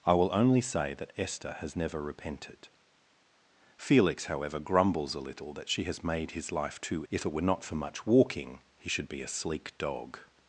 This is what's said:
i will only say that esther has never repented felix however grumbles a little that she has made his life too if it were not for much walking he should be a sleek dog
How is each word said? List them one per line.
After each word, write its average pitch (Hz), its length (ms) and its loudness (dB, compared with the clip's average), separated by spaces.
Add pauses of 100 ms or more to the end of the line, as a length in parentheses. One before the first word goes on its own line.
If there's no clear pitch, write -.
i 90 80 6
will 87 200 6
only 123 280 6
say 73 340 -2
that - 220 -12
esther - 420 -6
has 76 160 -8
never 80 260 -2
repented - 680 -10 (1080)
felix 101 480 6
however 73 340 -4
grumbles 82 560 2
a 73 40 -4
little 67 340 -10
that - 160 -10
she - 140 -2
has 82 200 -6
made 82 280 -2
his - 200 -8
life 73 300 -4
too 82 300 -4
if 95 140 -2
it 82 80 -2
were 78 80 -2
not 92 220 2
for - 120 -10
much 73 300 -6
walking 80 560 4 (160)
he - 120 -14
should - 200 -4
be 69 140 -8
a 65 40 -10
sleek - 520 -6
dog 64 400 -6 (300)